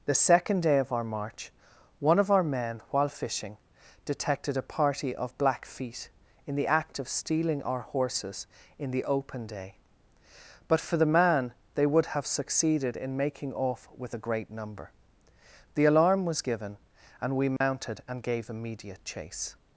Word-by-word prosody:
The 145 Hz, -, +1 dB
second 175 Hz, +3 st, +6 dB
day 145 Hz, -4 st, +5 dB
of 135 Hz, 0 st, -2 dB
our 120 Hz, -1 st, 0 dB
march, 110 Hz, 0 st, -7 dB, 0.5 s
one 160 Hz, +4 st, +5 dB
of 205 Hz, 0 st, +4 dB
our 195 Hz, -2 st, +7 dB
men, 120 Hz, -7 st, -3 dB
while 140 Hz, +1 st, +2 dB
fishing, 110 Hz, -6 st, -5 dB, 0.4 s
detected 145 Hz, -1 st, -2 dB
a 130 Hz, -, -1 dB
party 140 Hz, -3 st, 0 dB
of 125 Hz, 0 st, -6 dB
Black 135 Hz, -3 st, +2 dB
Feet 125 Hz, -3 st, -9 dB, 0.4 s
in 140 Hz, -, -4 dB
the 140 Hz, -, 0 dB
act 155 Hz, +1 st, +1 dB
of 135 Hz, -3 st, -6 dB
stealing 160 Hz, -2 st, 0 dB
our 130 Hz, -2 st, -3 dB
horses 125 Hz, -8 st, -3 dB, 0.3 s
in 140 Hz, -3 st, -5 dB
the 130 Hz, 0 st, -1 dB
open 135 Hz, -3 st, -2 dB
day. 100 Hz, -3 st, -11 dB, 0.9 s
But 160 Hz, -, +5 dB
for 170 Hz, +1 st, -1 dB
the 160 Hz, -, +5 dB
man, 155 Hz, -6 st, +5 dB, 0.2 s
they 145 Hz, -, +4 dB
would 160 Hz, +2 st, +4 dB
have 145 Hz, -2 st, -3 dB
succeeded 145 Hz, -2 st, +2 dB
in 130 Hz, 0 st, -5 dB
making 140 Hz, -1 st, -3 dB
off 130 Hz, -2 st, -3 dB
with 125 Hz, -1 st, -8 dB
a 120 Hz, -, -5 dB
great 110 Hz, -1 st, -3 dB
number. 110 Hz, -1 st, -11 dB, 0.8 s
The 150 Hz, -, +4 dB
alarm 170 Hz, +5 st, +6 dB
was 165 Hz, -2 st, 0 dB
given, 110 Hz, -5 st, -4 dB, 0.5 s
and 130 Hz, +2 st, -1 dB
we 135 Hz, +1 st, +2 dB
mounted 130 Hz, -4 st, -1 dB
and 125 Hz, -1 st, -8 dB
gave 115 Hz, -2 st, -3 dB
immediate 110 Hz, -4 st, -10 dB
chase. -, -, -7 dB
135 Hz, 165 wpm, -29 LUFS, 120-150 Hz, 0.9 s, our